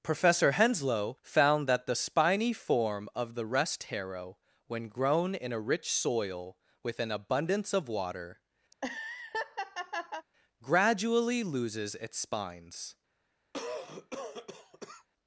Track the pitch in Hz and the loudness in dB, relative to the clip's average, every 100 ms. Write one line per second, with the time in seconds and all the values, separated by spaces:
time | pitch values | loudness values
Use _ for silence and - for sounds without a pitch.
0 | - 151 185 - 151 135 233 190 139 110 | -2 4 6 6 4 6 4 4 0 0
1 | 104 131 - 160 143 151 135 127 - 120 | -2 -6 0 6 6 6 4 2 2 -2
2 | - - 160 196 233 220 - 131 110 104 | 0 4 4 4 0 -2 2 2 2 -2
3 | 104 113 117 117 110 127 160 - - 107 | -6 -6 -4 -4 0 0 0 -4 -6 -6
4 | 95 92 90 - _ _ _ 117 113 110 | -4 -6 -10 -14 _ _ _ -6 -6 -2
5 | 135 156 180 190 123 117 110 175 - - | 2 2 2 -4 -4 -4 0 -2 0 0
6 | 147 117 101 90 90 - _ _ 120 113 | 2 0 0 -4 -10 -14 _ _ -6 -4
7 | 113 104 101 131 160 208 202 196 127 107 | -2 -4 0 0 2 -2 0 -2 0 -2
8 | 90 90 87 92 _ _ _ _ - 906 | -2 -4 -10 -14 _ _ _ _ -8 -8
9 | 932 988 932 453 - - 392 392 370 359 | -10 -12 -6 -6 -6 -8 -8 -8 -6 -6
10 | 349 320 _ _ _ _ 120 175 208 208 | -6 -10 _ _ _ _ 2 4 4 2
11 | 226 233 233 240 202 135 117 107 104 - | 2 2 2 0 0 -2 -2 -2 -6 -6
12 | 113 - - 110 95 87 85 - - - | -10 -8 -6 -4 -6 -10 -16 -14 -16 -16
13 | _ _ _ _ _ - 480 - - 302 | _ _ _ _ _ -10 -8 -8 -10 -16
14 | - 539 508 - - - - - - - | -12 -10 -10 -12 -14 -20 -20 -20 -18 -18
15 | _ _ | _ _